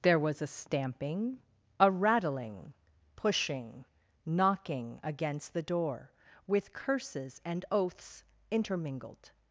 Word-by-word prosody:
There 175 -3 +8
was 150 -1 0
a 150 - -1
stamping, 145 - -3 0.4
a 195 0 +9
rattling, 155 - +1 0.5
pushing, 130 - 0 0.4
knocking 165 -8 +1
against 150 +1 -4
the 170 - 0
door, 155 -7 -2 0.3
with 200 +1 +1
curses 150 - -3
and 170 +2 -3
oaths 190 -4 -1 0.3
intermingled. 165 - -3
160 Hz, 100 wpm, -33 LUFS, 135-195 Hz, 0.5 s, a